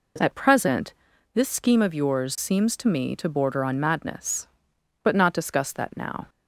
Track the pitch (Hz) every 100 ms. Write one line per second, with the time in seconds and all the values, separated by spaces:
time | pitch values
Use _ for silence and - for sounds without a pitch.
0 | _ - - - - 269 - 123 - _
1 | _ _ _ 220 269 - - 233 202 156
2 | 143 135 131 - - 190 220 - 233 151
3 | 127 - 175 147 135 135 131 135 151 160
4 | - - - - - _ _ _ _ _
5 | - 180 180 170 - 139 139 - - -
6 | - - - _